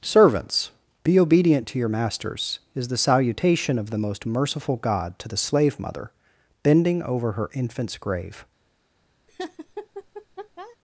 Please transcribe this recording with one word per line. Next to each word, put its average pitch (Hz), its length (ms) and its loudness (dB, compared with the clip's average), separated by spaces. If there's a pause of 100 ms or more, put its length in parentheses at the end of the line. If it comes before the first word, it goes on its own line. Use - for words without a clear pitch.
"Servants, - 680 4 (320)
be 180 160 4
obedient 160 480 4
to - 100 -6
your 120 100 0
masters," 110 720 -4 (140)
is 123 140 -6
the 123 100 -4
salutation 135 800 2
of 107 120 -6
the 107 80 -4
most 104 280 -4
merciful 127 520 -2
God 92 420 -2
to - 80 -14
the - 100 -6
slave 143 400 2
mother - 340 -10 (520)
bending 170 380 4
over 120 300 -4
her 107 220 -4
infant's 123 440 -6
grave. 90 480 -6 (2500)